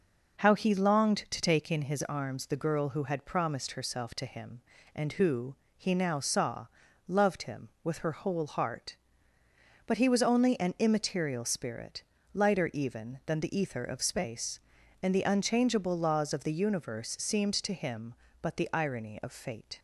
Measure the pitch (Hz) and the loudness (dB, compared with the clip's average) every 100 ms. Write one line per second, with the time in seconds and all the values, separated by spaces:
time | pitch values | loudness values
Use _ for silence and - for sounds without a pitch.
0 | _ _ _ - 202 208 220 190 196 208 | _ _ _ 4 4 6 2 2 4 4
1 | 220 202 - - - 156 - 156 139 143 | 4 0 -4 -4 2 2 2 -4 -2 -4
2 | - 147 135 131 - 139 156 151 143 147 | -4 -4 -4 -6 -6 -2 0 0 -2 -4
3 | 135 143 - 185 165 139 - - 123 127 | -4 -6 -4 -2 -2 -4 -6 -8 -6 -6
4 | 117 - 127 117 110 117 _ - - - | -6 -8 -10 -10 -12 -16 _ -20 -16 -6
5 | 151 - 185 123 123 139 _ _ 190 180 | -6 2 2 2 -4 -12 _ _ -2 0
6 | 185 147 - 208 147 - 113 _ _ _ | 0 -2 0 0 0 -2 -14 _ _ _
7 | - 185 202 - - 107 113 _ 165 160 | -2 4 4 2 -10 -10 -14 _ -6 -2
8 | 170 143 196 170 151 - 131 - - - | -4 -2 -4 -2 -2 -2 -4 -4 -12 -18
9 | _ _ _ _ _ _ _ _ - 220 | _ _ _ _ _ _ _ _ -4 2
10 | 262 247 247 240 254 254 180 - 226 214 | 4 4 4 6 4 4 0 2 4 4
11 | - 190 151 123 117 - 123 113 110 - | 2 -2 -2 -2 -4 -4 -4 -8 -12 -14
12 | _ _ _ 190 208 190 165 147 135 113 | _ _ _ 2 4 4 2 0 -4 -4
13 | 110 135 - 156 156 202 185 127 - 123 | -10 -10 -2 -2 0 -2 -2 -2 -4 -2
14 | - 208 120 117 - - _ _ - _ | -2 -2 -4 -4 -8 -8 _ _ -20 _
15 | 185 190 - 202 - 233 247 226 180 175 | 2 2 4 2 2 4 4 2 0 0
16 | 165 156 147 147 156 156 208 185 - 110 | 2 2 0 -2 -2 0 0 0 -4 -8
17 | 113 - - 214 202 196 - 185 143 113 | -8 -6 -2 0 0 -2 -4 -4 -4 -4
18 | 117 - - _ 160 - - 160 151 123 | -8 -14 -20 _ -6 -2 -2 0 0 -2
19 | 110 107 120 - - 110 - - | -8 -10 -10 -10 -10 -10 -12 -16